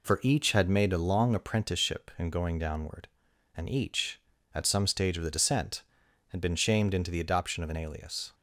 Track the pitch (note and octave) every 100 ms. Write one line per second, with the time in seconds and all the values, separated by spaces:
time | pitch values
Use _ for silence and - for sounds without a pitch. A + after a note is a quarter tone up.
0 | - G2+ B2+ D3 - G#2+ F2+ G2 G2+ F2+
1 | E2+ G2+ A#2+ G#2+ - A2 G#2 F#2 - -
2 | - - E2+ F2 E2+ E2 D#2+ D#2 D#2 -
3 | - _ _ _ _ - F2 C3+ G#2 -
4 | - - _ _ _ D2+ - G2+ G2 -
5 | F#2+ E2+ E2 E2 - C3+ - - _ _
6 | _ _ _ F#2 F2 E2 - G#2+ G#2 F#2+
7 | F2 E2+ E2 F2+ - - D#2+ D#2+ D#2 D2
8 | - - - _